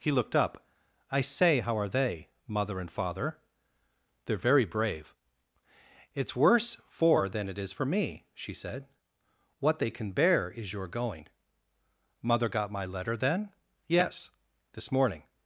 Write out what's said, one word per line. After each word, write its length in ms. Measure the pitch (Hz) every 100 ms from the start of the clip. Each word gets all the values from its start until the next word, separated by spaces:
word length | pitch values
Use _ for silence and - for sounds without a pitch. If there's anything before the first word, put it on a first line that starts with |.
He 100 | 151
looked 240 | 135 -
up. 300 | 156 113 - _ _ _ _ _
"I 100 | 139
say 380 | 139 - 175 139
how 180 | 104 110
are 100 | 101
they? 420 | 127 127 82 - _ -
Mother 320 | 104 101 95
and 100 | 90
Father?" 500 | - 92 85 139 - _ _ _ _ _ _ _ _
"They're 100 | -
very 300 | 104 120 139
brave. 480 | 98 107 110 80 - _ _ _ _ _ _ _ - - -
"It's 200 | 143 131
worse 460 | 123 156 233 - - _
for 400 | - 165 135 98
than 180 | 104 98
it 120 | 95
is 120 | 98
for 140 | -
me," 400 | 131 190 139 - _
she 220 | - -
said. 320 | - 92 120 139 _ _ _ _ _ _ _
"What 180 | 139 156
they 140 | 117
can 200 | - 104
bear 380 | 95 175 156 90
is 240 | 117 101
your 140 | 101 92
going." 400 | 120 120 80 71 _ _ _ _ _ _ _ _ _
"Mother 260 | 117 120 113
got 220 | 110 104
my 120 | 101
letter, 320 | 95 92 92
then?" 380 | 117 131 180 208 _ _ _
"Yes. 460 | _ 170 - - - _ _ _ _
This 180 | - -
morning." 300 | 131 127 78 _ _